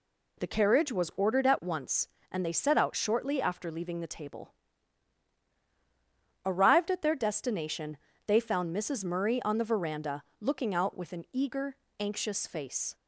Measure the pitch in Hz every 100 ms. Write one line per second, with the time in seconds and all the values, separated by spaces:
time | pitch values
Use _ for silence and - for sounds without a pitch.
0 | _ _ _ _ 180 - 202 247 302 208
1 | 170 - 202 254 262 - 180 156 131 -
2 | - _ _ 185 170 170 277 277 143 -
3 | - 226 269 294 180 - 175 160 170 170
4 | 165 - 143 - - _ _ _ _ _
5 | _ _ _ _ _ _ _ _ _ _
6 | _ _ _ _ 190 175 196 302 330 370
7 | 302 320 214 - 254 202 156 - 151 156
8 | _ _ - 214 226 185 170 180 214 233
9 | 190 180 208 247 - 226 220 220 165 151
10 | 151 147 _ _ 214 294 226 180 190 -
11 | 175 175 - 254 269 277 277 262 _ -
12 | 208 208 - 190 - 165 135 - - -